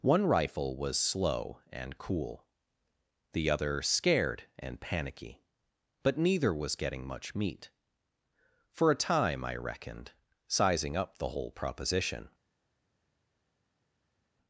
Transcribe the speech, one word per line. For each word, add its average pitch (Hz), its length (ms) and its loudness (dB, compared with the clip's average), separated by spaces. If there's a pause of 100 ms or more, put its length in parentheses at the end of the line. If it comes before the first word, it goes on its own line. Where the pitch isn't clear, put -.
One 170 240 4
rifle 76 500 2
was 67 220 -2
slow 76 640 0 (120)
and 65 280 -8
cool, 69 480 -4 (840)
the 78 180 2
other 73 320 0
scared 98 640 2 (120)
and 62 220 -10
panicky, 67 640 -6 (580)
but 135 160 2
neither 156 380 2
was 73 200 -4
getting 65 300 -4
much - 300 -10
meat. 101 360 -4 (1000)
For 160 220 4
a 139 100 2
time 87 420 2
I 62 120 -4
reckoned, 58 560 -8 (340)
sizing 78 480 2
up - 240 -4
the 67 100 -2
whole 62 220 -4
proposition. 67 760 -4 (2250)